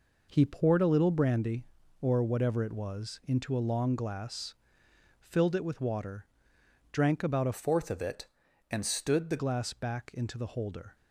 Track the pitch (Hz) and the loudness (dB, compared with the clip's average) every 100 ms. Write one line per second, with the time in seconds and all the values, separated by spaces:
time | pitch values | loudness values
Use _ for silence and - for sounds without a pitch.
0 | _ _ _ 151 139 - 160 175 180 156 | _ _ _ 2 2 4 4 6 6 6
1 | 175 160 139 117 113 117 - _ - _ | 4 4 2 2 0 -4 -8 _ -20 _
2 | 131 123 117 120 123 117 110 107 104 98 | 2 2 2 2 2 0 -2 -4 -6 -6
3 | 110 - - 127 131 127 117 117 127 123 | -8 -10 0 0 2 0 0 0 0 0
4 | 113 98 113 - - - _ _ _ _ | -2 -6 -8 -10 -12 -14 _ _ _ _
5 | _ _ _ 170 175 180 165 - 127 107 | _ _ _ 2 2 0 -4 -4 -2 -2
6 | 98 98 - _ _ _ _ _ _ - | -6 -12 -16 _ _ _ _ _ _ 0
7 | 147 156 170 135 131 117 139 165 - 90 | 2 2 0 0 -2 -2 0 0 0 -4
8 | 87 - - _ _ _ _ 110 98 - | -4 -6 -16 _ _ _ _ -4 -2 -4
9 | - 151 165 151 139 123 120 - 120 120 | 0 0 0 -2 -2 -2 -4 -6 -6 -6
10 | - - 117 117 117 - 107 90 101 _ | -8 -6 -6 -6 -6 -6 -6 -8 -16 _
11 | _ | _